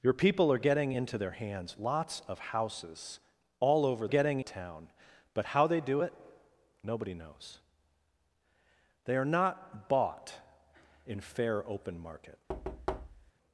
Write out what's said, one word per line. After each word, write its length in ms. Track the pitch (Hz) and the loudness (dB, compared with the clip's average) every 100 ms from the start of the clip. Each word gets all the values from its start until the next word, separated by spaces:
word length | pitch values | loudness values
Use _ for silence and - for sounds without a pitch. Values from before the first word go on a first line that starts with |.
Your 100 | 123 | 4
people 380 | 131 190 190 160 | 6 4 6 6
are 80 | 127 | 6
getting 320 | 143 143 143 | 4 4 2
into 280 | 127 123 113 | -2 -2 -2
their 140 | 95 | -4
hands 440 | - 107 98 87 - | -4 -6 -6 -8 -6
lots 420 | 110 151 160 - - | -2 -2 -2 -8 -8
of 120 | 95 | -10
houses 800 | - 110 110 - 85 80 - - _ _ _ _ | -2 -2 -2 -4 -12 -14 -14 -16 _ _ _ _
all 260 | 135 156 | 4 6
over 220 | 139 117 107 | 4 2 2
getting 320 | 143 147 139 | 4 4 0
town; 500 | 131 98 90 80 82 _ - - _ | -4 -10 -12 -12 -16 _ -20 -20 _
but 120 | - 101 | -4 0
how 220 | 143 160 | 4 4
they 140 | 165 | 4
do 200 | 131 139 | 2 0
it 120 | 175 - - - _ _ _ _ | 0 -4 -20 -20 _ _ _ _
nobody 300 | 104 113 101 | -6 -4 -4
knows. 460 | 87 80 - - - _ _ _ _ _ _ _ _ _ _ _ _ _ _ - | -8 -14 -16 -18 -18 _ _ _ _ _ _ _ _ _ _ _ _ _ _ -2
They 100 | 131 | 0
are 100 | 139 | 2
not 640 | 170 185 - - 104 - | 2 2 0 -14 -18 0
bought 440 | 135 98 76 - - - _ _ - - - - | 2 2 -2 -16 -18 -20 _ _ -20 -20 -20 -10
in 140 | 101 | -10
fair 460 | - - 117 104 - | -6 -2 0 0 -2
open 320 | 101 - 85 | -8 -8 -10
market." 380 | 82 78 - - _ - - - - - - - - _ _ | -12 -14 -18 -20 _ -8 -8 -6 -6 -6 -12 -20 -20 _ _